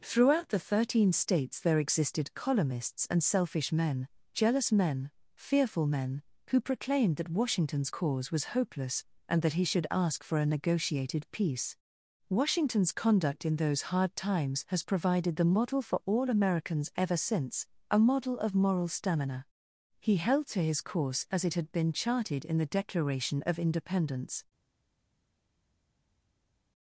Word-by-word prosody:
Throughout 290 +8 +4
the 205 - +1
thirteen 210 +1 +2
states 160 -8 +1
there 160 -3 +3
existed 150 0 0
columnists 140 - -1
and 175 -2 +2
selfish 170 -5 +1
men, 155 -5 0 0.3
jealous 240 +3 +2
men, 150 -10 +1 0.2
fearful 260 - +1
men, 140 -1 -2 0.3
who 260 - +4
proclaimed 260 - 0
that 170 0 -5
Washington's 165 - 0
cause 135 -6 -3
was 155 - -2
hopeless, 140 - -2 0.2
and 170 -1 +2
that 160 -2 +1
he 180 +2 +1
should 170 -2 +1
ask 170 -6 0
for 155 - -1
a 150 - +1
negotiated 150 -2 -1
peace. 155 - -2 0.5
Washington's 245 - +2
conduct 175 -10 +1
in 155 -1 +1
those 150 -1 -1
hard 185 0 +1
times 160 -9 -1
has 180 -3 -1
provided 180 -2 +1
the 170 - +2
model 235 +10 +2
for 240 - -2
all 240 +6 +1
Americans 175 -8 0
ever 180 -1 0
since 160 - -1 0.2
a 210 - +5
model 255 +2 +3
of 215 -2 -2
moral 190 -2 +3
stamina. 145 -7 -2 0.5
He 215 -3 +2
held 265 - +2
to 185 -6 -1
his 155 -1 0
course, 135 -6 -2
as 190 -2 -1
it 175 -2 0
had 165 -1 -4
been 165 -2 +1
charted 215 - -1
in 160 0 -1
the 160 - +2
Declaration 145 -6 -2
of 170 -1 -1
Independence. 165 -5 -2
170 Hz, 145 wpm, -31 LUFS, 150-210 Hz, 0.5 s, a